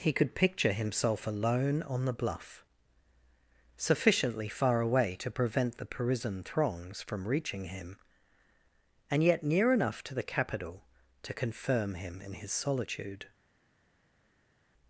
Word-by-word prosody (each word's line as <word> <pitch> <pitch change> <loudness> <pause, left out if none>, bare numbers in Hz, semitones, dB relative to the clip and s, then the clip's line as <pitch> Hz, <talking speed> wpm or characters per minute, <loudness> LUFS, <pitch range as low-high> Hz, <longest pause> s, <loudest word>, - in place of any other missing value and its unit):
He 155 -5 +2
could 145 -3 +2
picture 185 - +3
himself 110 +1 0
alone 120 +8 +1
on 130 -2 -3
the 130 - +1
bluff, 115 -7 -6 1.1
sufficiently 110 - +3
far 120 -1 +2
away 115 -5 +2
to - - -5
prevent 120 +1 0
the - - -8
Parisian 120 -6 -2
throngs 95 - -2
from 100 -2 -6
reaching 125 -8 -2
him, 95 +1 -10 1.1
and 145 +2 +4
yet 170 -1 +5
near 185 +12 +4
enough 250 -5 +2
to - - -9
the - - -1
capital - - -4 0.4
to - - -8
confirm 115 -3 -1
him 90 0 -9
in 100 0 -11
his 100 0 -8
solitude. 115 -7 -2
115 Hz, 130 wpm, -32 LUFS, 100-135 Hz, 1.1 s, yet